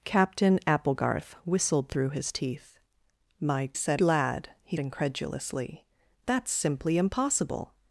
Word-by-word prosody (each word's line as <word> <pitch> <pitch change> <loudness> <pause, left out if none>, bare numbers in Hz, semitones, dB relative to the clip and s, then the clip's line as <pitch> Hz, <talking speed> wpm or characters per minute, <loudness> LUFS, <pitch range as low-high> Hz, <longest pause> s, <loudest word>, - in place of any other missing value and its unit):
Captain 190 -1 +4
Applegarth 145 -3 +1
whistled 165 -6 +2
through 135 -2 0
his 135 -1 -3
teeth. 130 -3 -6 0.6
"My 135 -3 -1
said 150 -3 0
lad," 160 -7 +2
he 185 -4 -5
incredulously, 140 0 -5 0.4
"that's 250 0 0
simply 160 +2 +1
impossible!" 255 +10 0
155 Hz, 105 wpm, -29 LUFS, 140-190 Hz, 0.6 s, Captain